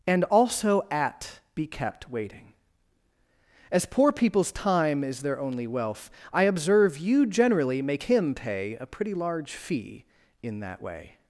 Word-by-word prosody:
"And 180 Hz, 0 st, +4 dB
also 215 Hz, -2 st, +4 dB
at 150 Hz, 0 st, -3 dB
be 155 Hz, -, -4 dB
kept 150 Hz, -, -8 dB
waiting. 110 Hz, -3 st, -9 dB, 1.2 s
As 180 Hz, -1 st, +2 dB
poor 285 Hz, +3 st, +4 dB
people's 205 Hz, -8 st, +1 dB
time 155 Hz, -8 st, +1 dB
is 135 Hz, -1 st, -6 dB
their 140 Hz, -1 st, -3 dB
only 125 Hz, -4 st, -5 dB
wealth, 110 Hz, -3 st, -5 dB, 0.2 s
I 180 Hz, +3 st, +4 dB
observe 195 Hz, -2 st, +4 dB
you 255 Hz, -, +3 dB
generally 175 Hz, -, +2 dB
make 140 Hz, +1 st, -3 dB
him 225 Hz, -, +2 dB
pay 105 Hz, -3 st, -6 dB
a 130 Hz, -, -10 dB
pretty 210 Hz, +9 st, -6 dB
large 170 Hz, -4 st, -5 dB
fee -, -, -8 dB, 0.4 s
in 110 Hz, -3 st, -8 dB
that 95 Hz, -3 st, -11 dB
way." -, -, -13 dB
155 Hz, 150 wpm, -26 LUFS, 130-200 Hz, 1.2 s, And